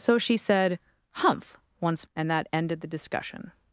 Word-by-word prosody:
So 235 0 +6
she 235 0 +3
said, 190 -4 +3 0.4
"Humph!" - - +2 0.2
once 165 -2 -1
and 160 0 -1
that 160 -1 +1
ended 160 +1 -1
the 155 - -9
discussion. 160 -1 -7
165 Hz, 160 wpm, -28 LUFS, 160-190 Hz, 0.4 s, So